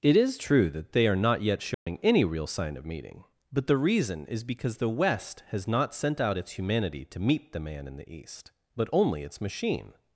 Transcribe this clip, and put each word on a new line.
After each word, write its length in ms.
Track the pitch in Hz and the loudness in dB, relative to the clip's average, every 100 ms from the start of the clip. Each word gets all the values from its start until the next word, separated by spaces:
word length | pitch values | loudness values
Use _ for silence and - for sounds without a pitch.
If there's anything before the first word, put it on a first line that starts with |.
It 160 | 147 175 | 6 6
is 220 | 262 254 | 4 -2
true 320 | - 143 87 | 2 4 4
that 220 | 76 80 | 0 -2
they 140 | 123 113 | 2 4
are 80 | |
not 280 | 95 113 117 | 4 2 2
yet 180 | 104 101 | 0 0
showing 380 | - - - - | -4 -6 -6 0
any 240 | 208 233 | 4 4
real 220 | 95 80 76 | 4 0 -4
sign 280 | - 78 | -4 -4
of 100 | 67 | -6
meeting. 400 | 78 80 53 50 - _ _ | -8 -8 -10 -18 -20 _ _
But 140 | 139 131 | -4 2
the 100 | 139 | 2
reason 480 | 156 226 113 80 | 4 2 0 -4
is 180 | 71 113 | -6 -8
because 340 | 117 120 127 110 | -6 -4 -4 -2
the 120 | 117 | -2
West 540 | 117 185 110 - - - | 0 0 0 -6 -18 -8
has 180 | 104 92 | -6 0
not 260 | 120 139 | 0 -2
sent 260 | - 147 147 | -2 -4 0
out 200 | 117 92 | 0 -2
its 120 | 87 | -6
humanity 540 | - 95 113 95 73 | -6 0 0 0 -4
to 140 | 65 87 | -10 -2
meet 320 | 107 151 - | 0 0 -2
the 80 | - | -8
man 260 | 78 73 | -8 -8
in 120 | 69 69 | -10 -12
the 140 | - | -14
East, 400 | 82 - - - _ _ | -16 -16 -20 -20 _ _
but 140 | - 113 | -6 0
only 320 | 175 190 76 | 2 2 0
its 180 | 71 - | -6 -6
machine. 520 | 101 - 233 147 50 - _ | -8 -2 -2 -2 -6 -20 _